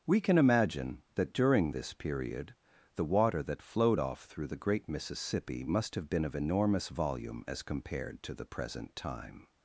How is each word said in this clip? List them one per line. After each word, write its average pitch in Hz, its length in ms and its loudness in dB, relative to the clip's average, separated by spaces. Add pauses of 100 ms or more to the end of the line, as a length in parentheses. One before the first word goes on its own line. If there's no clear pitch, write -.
We 190 140 4
can 185 180 4
imagine 85 640 4 (120)
that - 180 0
during 127 400 4
this - 220 -8
period 65 640 -6 (400)
the 87 100 0
water 92 380 4
that 71 200 -4
flowed 113 380 2
off 67 260 -4
through 76 220 -8
the - 100 -6
great - 320 -2
Mississippi 71 760 -6
must 90 300 -2
have 80 140 -6
been 80 160 0
of 67 100 -6
enormous 92 540 2
volume 69 580 -4
as 69 140 -6
compared 69 600 -6
to 67 100 -10
the - 120 -10
present 58 500 -8
time. 55 520 -10 (160)